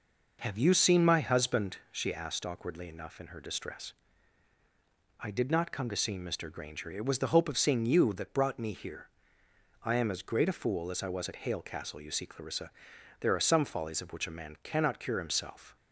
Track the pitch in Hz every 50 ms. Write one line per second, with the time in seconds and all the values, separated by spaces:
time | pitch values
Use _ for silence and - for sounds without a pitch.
0 | _ _ _ _ _ _ _ - - 110 95 104 127 170 185 - - - 180 175
1 | 170 170 165 160 120 - 127 127 123 - - 113 101 95 - - - _ - -
2 | - 98 85 - 85 78 - - - 90 87 - - 90 80 80 90 87 80 82
3 | 80 78 - - 87 80 90 80 67 80 - - - - - - - - - _
4 | _ _ _ _ _ _ _ _ _ _ _ _ _ _ _ _ _ _ _ _
5 | _ _ _ - - 107 98 117 123 131 156 160 170 - - - 135 120 104 -
6 | - - 101 92 90 87 80 - 87 80 78 - 78 76 78 78 - 85 90 101
7 | 110 135 135 131 135 - - 170 165 - 131 - - 151 135 117 113 117 139 175
8 | 151 110 95 87 98 - _ 135 135 135 - - 117 110 95 - - 92 76 -
9 | - _ _ _ _ _ _ _ _ _ _ _ _ _ _ _ - 117 117 123
10 | 120 107 95 90 - - 113 113 117 98 - - - 120 101 87 82 90 90 -
11 | - 92 90 92 87 - 85 - - 127 110 90 - - - 78 71 - - 76
12 | 76 76 - - 92 - - - 78 80 - - 85 80 _ - - - - -
13 | - - - _ - 113 98 87 - - 165 160 143 - - 90 80 80 80 -
14 | 92 85 - 85 - 90 80 82 80 76 76 - _ - - 156 160 139 117 -
15 | - - 117 98 85 82 - - - 73 - - - - - _ _ _